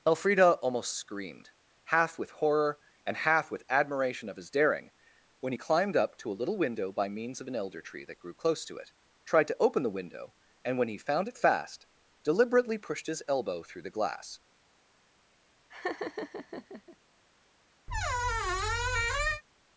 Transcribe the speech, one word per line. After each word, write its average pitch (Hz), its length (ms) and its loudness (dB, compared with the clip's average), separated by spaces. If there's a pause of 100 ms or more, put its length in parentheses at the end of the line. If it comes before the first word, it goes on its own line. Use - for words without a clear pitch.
Elfrida 180 460 6 (100)
almost 123 320 -2
screamed, 92 560 -10 (320)
half 165 340 0
with - 140 -6
horror 151 480 0 (260)
and 104 120 -4
half 160 340 2
with 104 180 -6
admiration 135 600 0
of 90 80 -10
his 90 120 -14
daring, 139 400 2 (520)
when 131 120 -2
he 123 60 -2
climbed 170 400 2
up 110 200 2
to 117 140 -6
a 98 80 -6
little 165 180 -2
window 110 360 -2
by 101 160 0
means 113 320 -8
of 131 80 -10
an 131 60 -6
elder 95 260 -6
tree 71 240 -12
that 76 140 -14
grew 87 140 -12
close - 300 0
to 73 140 -12
it, - 160 -14 (320)
tried 156 220 6
to - 120 -2
open 208 240 4
the 117 60 0
window, 87 460 -8 (280)
and 127 160 0
when 123 80 2
he 107 100 -8
found 156 300 -2
it 247 100 -12
fast 104 480 2 (380)
deliberately 226 540 4
pushed - 300 -8
his 160 200 -6
elbow 98 360 -2
through 85 200 -14
the 92 80 -8
glass. - 480 -4 (4000)